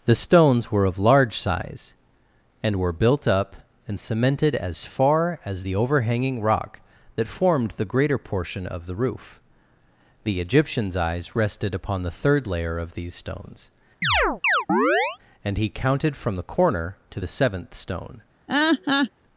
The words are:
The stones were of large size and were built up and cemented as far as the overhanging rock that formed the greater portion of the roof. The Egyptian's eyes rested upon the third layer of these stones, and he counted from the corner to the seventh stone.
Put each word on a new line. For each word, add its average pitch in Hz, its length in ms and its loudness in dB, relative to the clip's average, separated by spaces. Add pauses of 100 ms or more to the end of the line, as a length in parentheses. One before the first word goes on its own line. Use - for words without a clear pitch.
The 120 100 6
stones 143 560 6
were 101 140 4
of 92 120 0
large 117 400 4
size - 560 -6 (680)
and 104 140 0
were 90 160 0
built 113 340 2
up 98 280 2 (320)
and 101 120 -6
cemented 135 560 0
as 90 280 -6
far 156 640 0
as 95 180 -6
the 95 120 -4
overhanging 123 680 0
rock 107 380 0 (360)
that 113 120 0
formed 151 480 2
the 107 100 -2
greater 135 320 2
portion 92 480 -4
of 87 220 -10
the 90 80 -6
roof. 113 440 -4 (840)
The 98 160 -2
Egyptian's 98 580 0
eyes 85 380 -2
rested 104 400 -2
upon 92 260 -4
the 87 100 -4
third 143 360 0
layer 85 320 -2
of 82 140 -8
these 87 220 -10
stones, - 580 -14 (1700)
and 101 120 -2
he 107 140 -2
counted 139 460 -2
from 101 200 -4
the 87 80 -6
corner 92 540 0 (140)
to 104 100 -8
the 92 100 -6
seventh 98 460 -2
stone. - 480 -10 (1160)